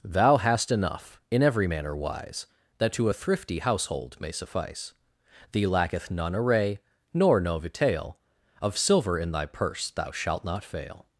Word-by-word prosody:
Thou 140 +2 +6
hast 115 -2 +2
enough, 100 -8 -2
in 120 +4 +4
every 110 -10 +4
manner 75 -4 -3
wise, 75 0 -6 0.3
That 115 0 +1
to 115 -2 +2
a 100 - +3
thrifty 180 - -2
household - - -2
may - - -7
suffice. - - -6 0.6
Thee 105 -1 +1
lacketh 90 0 0
none 85 +1 -3
array, 110 -4 +2 0.3
nor 180 - +6
no 85 -2 -1
vitail; 85 +1 -1 0.4
Of 105 0 -2
silver 170 - +4
in 85 0 -4
thy 75 -2 -2
purse 75 - -3
thou - - -5
shalt - - -3
not - - -5
fail." - - -11
100 Hz, 160 wpm, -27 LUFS, 85-115 Hz, 0.6 s, Thou